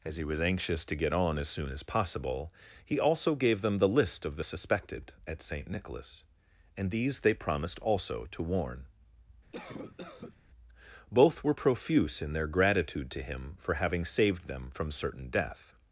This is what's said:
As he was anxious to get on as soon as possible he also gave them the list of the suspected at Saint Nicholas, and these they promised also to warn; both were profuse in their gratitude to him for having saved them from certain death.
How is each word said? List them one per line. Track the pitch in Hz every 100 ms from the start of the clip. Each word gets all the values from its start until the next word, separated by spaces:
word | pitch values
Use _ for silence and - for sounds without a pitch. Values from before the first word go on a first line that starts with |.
As | 80 78
he |
was | 76 78
anxious | 85 92 - 85
to | -
get | 76 78
on | 85 87 76
as | 73
soon | - 71
as | 67
possible | - 113 95 - 67 65 78 - - -
he | - 147
also | 147 160 -
gave | 143 123 107
them | 107 101
the | 98
list | 123 107 -
of | 80 73
the |
suspected | - - - 101 - - - - -
at | 80
Saint | - 76 -
Nicholas, | 65 62 60 - - _ _ _ _ - -
and | 95
these | 113 131 131
they | 107
promised | 110 - 73 80 -
also | 113 101 - 57 60
to | -
warn; | 82 92 67 65 64 _ - - - - - - - - - - 679 - - - - - - - - - -
both | 110 156 -
were | 147
profuse | 143 139 120 - 156 80 -
in | 76
their | 78 78
gratitude | 85 98 95 82 76 64
to | -
him | 67 64 65 -
for | -
having | 87 90 87
saved | 85 - 104 87 -
them | 67 64
from | - 78
certain | - 69 62 64
death. | 101 73 - - - _